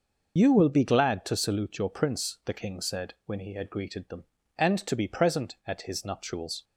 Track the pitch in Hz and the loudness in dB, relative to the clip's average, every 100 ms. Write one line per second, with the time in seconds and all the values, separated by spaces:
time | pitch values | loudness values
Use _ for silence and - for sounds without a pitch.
0 | _ _ _ 165 262 247 156 139 127 123 | _ _ _ 4 6 8 6 4 4 4
1 | 139 98 - 110 - 104 104 - 98 - | 4 0 -2 -2 0 -2 -4 -4 -4 0
2 | 151 110 - - - - 98 92 - 92 | -2 0 -6 -8 -10 -8 -8 -8 -6 -6
3 | 90 - - 101 98 98 98 101 95 101 | -8 -12 -10 -8 -8 -8 -6 -6 -6 -8
4 | 90 90 - _ _ - 165 196 - 117 | -10 -14 -16 _ _ -2 0 0 -2 -2
5 | 101 - 170 156 117 - - 95 - 92 | -2 2 2 2 -6 -10 -8 -8 -6 -8
6 | 101 95 - 87 82 - _ | -8 -10 -8 -8 -8 -10 _